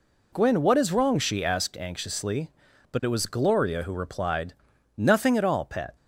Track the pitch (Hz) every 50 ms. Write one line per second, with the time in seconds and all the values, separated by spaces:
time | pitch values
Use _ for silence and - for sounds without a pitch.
0 | _ _ _ _ _ _ _ - 214 254 247 170 143 190 247 294 269 175 175 233
1 | 262 277 247 156 - - 107 101 85 87 92 92 - - - - 90 90 87 -
2 | - 87 - - - 104 104 135 160 - _ _ _ _ _ _ _ _ - 127
3 | - 120 117 110 - - - 117 131 190 220 208 139 90 82 85 82 98 92 90
4 | 90 85 - - 92 87 82 82 85 87 - _ _ _ _ _ _ _ _ -
5 | 104 135 160 - - 262 247 226 202 190 156 98 76 _ - 90 76 - - _
6 | _